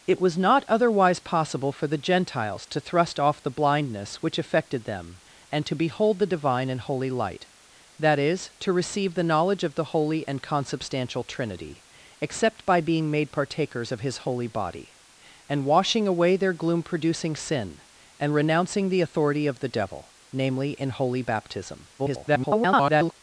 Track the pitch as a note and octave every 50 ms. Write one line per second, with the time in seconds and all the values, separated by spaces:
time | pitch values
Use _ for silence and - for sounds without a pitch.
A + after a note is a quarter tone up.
0 | _ - F#3 - F3+ F#3 D3+ F3+ F#3 G3 B3+ C#4 - - A3 A3 B3 A#3+ A3 G3
1 | F#3+ F3+ F3+ - - - - E3 D#3 - - C3+ C3 C#3 C#3 - D#3 C#3+ D3+ D3
2 | - - F3+ F#3 F#3 - - C3 A2 G#2 G2 - - - - D#3 - - - E3+
3 | E3+ E3 - - C#3+ D3 D3 - - D3 B2 - D3+ C#3+ C#3+ D3+ D3+ C3 A2 G2
4 | G2+ - - - - E3 - F3 D#3 - - D#3+ D3+ - - B2 G#2 - G#2 F#2
5 | E2+ E2+ F2+ F2 - - - - - - - D3+ D3 - E3 C#3+ E3 D#3+ - -
6 | G#3+ G#3+ G#3+ F3+ G#3 E3+ F#3 D#3 D3 C#3 B2 B2 C3 C3 B2+ B2+ - - C#3+ B2+
7 | C3 C3 B2+ B2 A2 F#2+ F2 - - - - - - - - - - - - -
8 | D3+ D#3 D3+ C#3 C#3 D3+ F3 F#3+ - - - - - G3 F3+ F3+ F3 - - G#3
9 | G3 F#3+ E3 F3+ E3+ E3 D#3+ D#3 E3 F#3+ G3+ F3+ - D#3+ C#3+ - D#3 - - D#3+
10 | D3+ D3+ D#3+ D#3+ - - C#3 C3 - - D#3 C#3+ C3 - - C3+ - - - C3+
11 | B2+ A#2 - B2+ A#2+ - - - C3 A2 F#2 E2 E2 D2+ C#2+ - - - - -
12 | - - - - E3 - - - A3+ A3 - - - - F3+ F3 D#3+ E3 E3 D#3+
13 | D#3 D3+ D3+ D3+ D3+ C#3 - D3+ C#3 - - - D3+ - - B2 A#2 - C3 G#2+
14 | A#2 C#3 A#2+ - - C#3 B2+ B2 A#2+ A#2 - A2+ G2 F2 - - - - - -
15 | - - - - - - - - - - C#3+ D3 C3+ C#3 D3+ F3 G3 - - A#3
16 | G#3 G3 F#3 E3+ E3+ F3 F#3+ F3+ G3 F#3+ F3 D#3 E3 E3 E3+ E3+ D#3+ - - E3
17 | D3 E3 D#3 - - D#3+ D3+ - - - E3 C3 G#2 F2+ D2 C#2+ - - - -
18 | - - - - D3 D3 D3 D3 D3 D#3 D#3+ E3+ F#3 - - G#3 G3 F#3 F#3 F#3
19 | E3 - - E3 D3+ D3 C#3+ D3+ D3 C#3+ C3 - - B2+ - A#2 G2 F#2 - C#2
20 | - - - - - - - C3 C3 C3+ C3 C3 C#3 D3 - - C#3 C3+ A#2+ -
21 | C3+ B2 B2 C3 A#2+ B2 A2+ G#2+ - - - G#2 F#2 - - - D#2 - - -
22 | C3+ C#3+ C3+ B2+ - - D3 C3 C3 D3 G#3 A3 A#3+ C#4 C#4 B3 C#3 C#3+ D3+ D3+
23 | D#3+ E3 - -